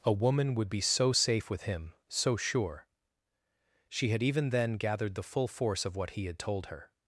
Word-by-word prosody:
A 115 - +4
woman 130 +5 +3
would 110 -3 -1
be 100 0 -3
so 130 +6 +5
safe 115 -4 +4
with 100 - -4
him, 85 -6 -6
so - - +1
sure. - - -2 1.0
She 125 - 0
had 115 +2 +1
even 140 +1 +2
then 120 -2 +2
gathered 105 -1 -2
the - - -5
full 135 -3 -1
force 110 -8 -1
of 95 -1 -6
what 90 -3 -4
he 100 -3 -6
had 85 0 -9
told 100 -3 -4
her. - - -14
110 Hz, 205 wpm, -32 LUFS, 100-125 Hz, 1.0 s, so